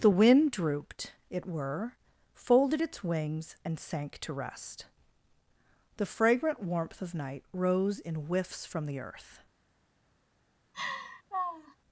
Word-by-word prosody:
The 215 - +9
wind 245 - +9
drooped, 150 -8 -3 0.2
it 180 0 -5
were, 165 - -4 0.4
folded 275 +5 +5
its 325 -9 -3
wings 160 -2 -3
and 160 -1 -4
sank 145 -4 -6
to - - -6
rest; - - -8 1.1
the 205 - -1
fragrant 240 +6 +3
warmth 170 0 -3
of 175 -1 -7
night 140 -3 -6
rose 185 +2 +2
in 165 - -7
whiffs 175 +4 -3
from 160 -3 -5
the 140 -2 -5
earth. 130 - -14
180 Hz, 115 wpm, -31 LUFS, 155-215 Hz, 1.1 s, The